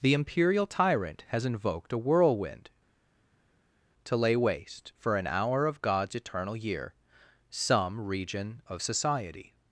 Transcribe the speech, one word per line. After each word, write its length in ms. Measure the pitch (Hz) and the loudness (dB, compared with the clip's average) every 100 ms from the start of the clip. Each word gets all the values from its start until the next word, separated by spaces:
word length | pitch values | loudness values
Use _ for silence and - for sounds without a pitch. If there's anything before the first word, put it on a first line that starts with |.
The 140 | 131 | 4
imperial 500 | 143 147 - 175 202 | 2 2 2 2 2
tyrant 600 | 202 - 185 135 85 - - | 0 2 2 2 -2 -8 -4
has 180 | 120 | -2
invoked 480 | 123 113 104 85 - | -2 -2 -2 -4 -4
a 40 | 120 | -4
whirlwind, 720 | 123 165 165 110 87 - - _ _ _ _ _ _ _ _ _ _ _ _ _ - | 2 6 6 4 -4 -8 -20 _ _ _ _ _ _ _ _ _ _ _ _ _ -4
to 100 | 120 | 2
lay 200 | 117 120 | 4 4
waste, 560 | 117 82 - - - _ | 4 2 -8 -18 -20 _
for 180 | 117 101 | -2 0
an 120 | 85 | 0
hour 360 | 90 113 131 | -2 0 0
of 160 | 151 147 | -2 -2
God's 360 | 110 95 98 117 | 0 0 0 -6
eternal 400 | - 92 95 113 | -6 -6 -6 -6
year, 380 | 110 82 65 _ _ - - _ _ | -4 -4 -6 _ _ -20 -20 _ _
some 500 | - - 120 90 107 | -6 2 2 2 -4
region 640 | 101 95 90 101 104 113 - | -4 -4 -4 -6 -8 -12 -12
of 160 | 90 | -8
society. 720 | - 113 151 143 92 82 - _ _ | -4 -2 -2 -2 -6 -14 -18 _ _